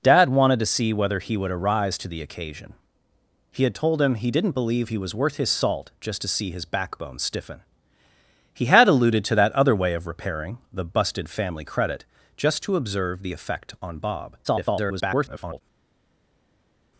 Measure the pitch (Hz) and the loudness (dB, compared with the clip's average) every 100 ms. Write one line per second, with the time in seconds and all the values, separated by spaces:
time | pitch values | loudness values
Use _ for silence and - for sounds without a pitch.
0 | 131 160 165 135 131 127 110 - 113 104 | 8 8 8 6 4 4 0 0 0 2
1 | 101 98 - 107 95 90 98 107 101 90 | 0 0 -2 -2 -2 0 0 0 0 -4
2 | 92 82 73 - 80 76 - - _ _ | -8 -8 -10 -10 -10 -10 -16 -20 _ _
3 | _ _ _ _ _ - 131 - 160 156 | _ _ _ _ _ -2 -2 2 0 2
4 | 143 113 120 135 196 135 117 120 117 110 | 2 2 0 0 0 -2 -2 -2 -2 -4
5 | 95 104 147 - 123 - 113 80 - _ | -4 -2 -4 -2 -2 0 0 -2 -8 _
6 | 107 98 - - 95 87 82 98 92 - | -8 -6 -6 -4 -6 -8 -6 -6 -6 -8
7 | 73 62 - 95 - 76 _ _ _ _ | -12 -8 -6 -6 -8 -16 _ _ _ _
8 | _ _ _ _ _ - 123 196 233 139 | _ _ _ _ _ -6 4 6 8 6
9 | 120 110 - 107 104 135 139 104 90 85 | 6 4 2 4 4 4 4 4 2 0
10 | 85 80 98 80 80 120 _ 98 85 110 | -6 -8 -6 -6 -8 -10 _ -8 -2 0
11 | 101 101 82 - 95 80 76 - 98 71 | 0 -4 -6 -4 -4 -6 -6 -2 -2 -4
12 | - _ _ - 151 - - 185 113 98 | -12 _ _ -2 -2 0 -2 -2 -2 -2
13 | 92 90 95 80 - 87 - - 90 80 | -2 -4 -8 -8 -6 -8 -8 -12 -12 -8
14 | 104 85 76 - - 110 92 98 101 95 | -6 -6 -10 -10 -2 -2 0 0 -2 -2
15 | 95 123 147 - 87 78 _ _ _ _ | -2 -2 -2 -8 -10 -12 _ _ _ _
16 | _ _ _ _ _ _ _ _ _ | _ _ _ _ _ _ _ _ _